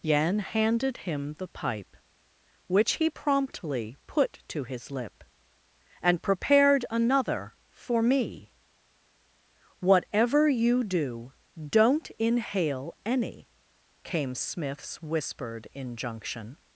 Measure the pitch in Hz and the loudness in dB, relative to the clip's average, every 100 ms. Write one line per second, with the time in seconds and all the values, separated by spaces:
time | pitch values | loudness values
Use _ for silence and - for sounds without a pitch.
0 | 156 147 160 208 185 220 220 233 269 247 | 2 2 2 0 -2 0 2 2 -2 -4
1 | - 147 143 151 185 - 143 107 - - | -4 -4 -4 -8 -10 -4 -4 -4 -8 -20
2 | _ _ _ _ _ _ _ 185 - - | _ _ _ _ _ _ _ 2 2 0
3 | 320 - - 277 277 - 156 131 107 131 | -2 0 0 0 0 -6 -4 -4 -4 -10
4 | - - 269 - - 156 120 123 - 135 | -4 0 0 -2 -8 -6 -4 -8 -6 -6
5 | 113 _ - _ _ _ _ _ _ - | -6 _ -20 _ _ _ _ _ _ 0
6 | 180 175 - 190 - 285 285 277 - 226 | 2 2 0 -2 4 4 6 4 0 0
7 | 233 269 240 110 101 _ _ _ - 233 | 2 2 0 -4 -4 _ _ _ -2 0
8 | 233 277 170 87 101 _ _ _ _ _ | 2 2 0 -8 -18 _ _ _ _ _
9 | _ _ _ _ _ _ _ _ 185 185 | _ _ _ _ _ _ _ _ 4 4
10 | - 208 233 285 302 247 233 247 214 175 | 4 0 4 4 4 4 2 2 2 0
11 | 139 117 120 _ _ - 151 214 226 302 | 0 -4 -10 _ _ -12 0 4 6 4
12 | - - 226 240 214 202 160 131 147 - | -2 -2 0 0 0 -2 0 -2 -6 -8
13 | - 254 156 - - _ _ _ _ _ | -2 -2 -2 -6 -20 _ _ _ _ _
14 | - 170 135 127 - - 143 139 - - | -4 -2 -2 -4 -8 -6 -6 -6 -12 -12
15 | 151 160 - - 120 113 - 139 131 120 | -4 -4 -4 -8 -8 -8 -12 -10 -8 -6
16 | 127 113 - 117 110 147 _ | -6 -8 -8 -10 -10 -14 _